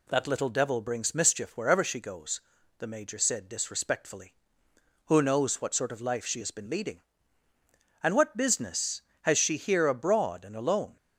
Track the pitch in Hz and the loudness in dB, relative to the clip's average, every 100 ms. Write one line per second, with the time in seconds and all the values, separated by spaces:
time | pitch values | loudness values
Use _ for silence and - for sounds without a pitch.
0 | - 131 143 135 135 113 139 120 107 117 | 0 -2 0 -2 0 0 0 0 -2 -4
1 | 110 147 165 - 117 - 117 185 165 127 | -2 2 2 2 -8 -4 4 4 2 -4
2 | 104 92 78 - _ _ _ _ 117 110 | -8 -12 -8 -10 _ _ _ _ -12 -10
3 | 104 104 - 113 95 107 - 101 - 131 | -12 -2 0 -2 -6 -8 -6 -6 -2 -4
4 | - 98 92 _ _ _ _ _ _ _ | -4 -16 -16 _ _ _ _ _ _ _
5 | _ 156 139 139 131 - 117 - 123 113 | _ 4 6 2 2 -2 -2 -2 -4 -4
6 | 123 120 - 123 101 - 104 170 208 85 | -4 -4 -4 -6 -6 -10 -6 -4 -4 -10
7 | _ _ _ _ _ _ _ _ _ _ | _ _ _ _ _ _ _ _ _ _
8 | 160 220 302 214 262 - 107 - - - | 2 4 2 2 0 0 -2 -4 -4 -6
9 | _ _ - 151 - 151 - 185 151 123 | _ _ 2 4 2 0 2 4 4 2
10 | 160 220 127 82 98 110 127 202 101 - | 2 2 2 -4 -12 -4 0 0 -2 -12
11 | _ | _